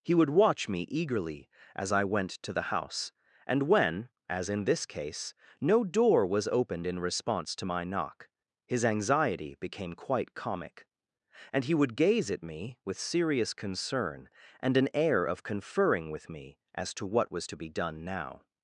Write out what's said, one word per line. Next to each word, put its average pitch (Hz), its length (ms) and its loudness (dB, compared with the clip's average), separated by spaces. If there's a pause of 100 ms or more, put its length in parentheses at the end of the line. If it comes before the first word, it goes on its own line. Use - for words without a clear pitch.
He 170 120 4
would 160 160 6
watch 180 360 6
me 90 220 -2
eagerly 104 580 -2 (280)
as 98 160 -2
I 101 120 4
went 95 280 0 (100)
to - 120 -10
the 87 200 -2
house, - 400 -4 (340)
and 139 180 0
when, 123 460 2 (200)
as 90 200 -4
in 104 140 -2
this 139 220 0
case, - 480 -8 (260)
no 208 240 4
door 185 420 6
was 98 220 0
opened 87 400 0
in 90 140 -2
response 90 560 -2
to - 80 -8
my 87 200 -2
knock, 90 460 -6 (380)
his 120 180 0
anxiety 107 720 0
became 90 360 -8
quite - 400 -4
comic, - 500 -8 (640)
and 135 140 0
he 147 80 0
would 143 220 2
gaze 180 340 2
at 95 140 -4
me 82 420 -10
with 95 140 -6
serious 156 560 0
concern 92 760 -4 (300)
and 131 180 2
an 135 160 4
air 139 320 2
of 90 180 -4
conferring 104 680 0
with 76 180 -10
me 69 300 -14 (160)
as 92 180 -6
to 104 140 -8
what 107 240 0
was 87 160 -6
to - 120 -12
be 80 120 -10
done 82 340 -6
now. 82 420 -8 (180)